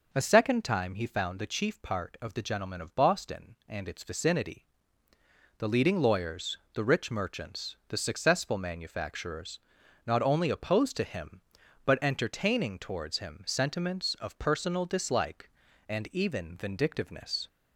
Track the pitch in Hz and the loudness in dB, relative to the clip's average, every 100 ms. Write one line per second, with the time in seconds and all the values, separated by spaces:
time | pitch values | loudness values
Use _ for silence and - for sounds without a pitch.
0 | _ 139 - 214 233 240 - 101 92 95 | _ -4 8 8 8 0 2 -2 -2 -6
1 | 117 104 90 95 107 - 214 - - 95 | -2 -2 -2 -4 -4 -2 -4 -6 -6 -4
2 | 85 - 117 123 - 104 95 90 82 - | -4 -10 -8 -6 -4 -4 -4 -8 -6 4
3 | 151 196 - - - - - 104 90 - | 4 4 -4 -12 -12 -20 -10 -8 -8 -10
4 | - - 156 151 92 - _ _ _ _ | -8 0 0 0 -2 -10 _ _ _ _
5 | _ _ _ _ _ _ 110 120 143 196 | _ _ _ _ _ _ 2 4 6 6
6 | 123 98 85 82 - - _ - 107 175 | 4 4 0 -4 -6 -8 _ -2 2 2
7 | - 110 92 - 85 - - - _ 107 | 2 -4 -4 -6 -10 -10 -12 -14 _ -4
8 | - - 156 180 - 104 90 85 80 - | -4 2 4 4 0 -4 -4 -8 -8 -6
9 | 76 - 90 80 92 - _ _ - _ | -6 -6 -8 -8 -10 -16 _ _ -20 _
10 | - 117 135 151 170 107 - 196 277 - | 0 2 4 2 2 -2 2 4 4 0
11 | 107 90 78 92 _ _ - _ - 131 | -4 -4 -10 -14 _ _ -20 _ 2 4
12 | 143 131 113 - 196 247 135 92 - 92 | 2 0 -4 0 0 2 -2 -6 -6 -6
13 | 78 - 90 76 87 - 139 - 175 185 | -4 -6 -6 -10 -6 -2 0 0 -4 -2
14 | - - 107 - - 151 180 175 175 185 | -4 -4 -8 -4 0 0 0 -2 0 -2
15 | - 120 80 - - _ _ _ - 107 | 2 0 0 -6 -20 _ _ _ -6 -6
16 | 104 - 196 107 85 87 101 98 156 - | -4 -2 0 -2 -6 -8 -6 -2 -2 0
17 | - 80 - - - _ _ | -6 -8 -8 -8 -8 _ _